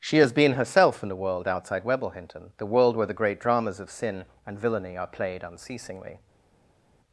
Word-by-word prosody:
She 155 - +1
has 145 -6 +7
been 145 0 +5
herself 125 - +4
in 105 - -6
the 95 - -7
world 95 -1 -4
outside - - -3
Webblehinton, - - -5
the 105 - -8
world 120 +2 +4
where 110 - +1
the 105 - -7
great 100 -1 -1
dramas 120 -1 0
of - - -14
sin 95 -1 -7 0.2
and 100 -1 -12
villainy 100 -6 -3
are 90 - -6
played 90 0 -7
unceasingly. 95 +4 -14
105 Hz, 185 wpm, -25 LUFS, 95-120 Hz, 0.2 s, has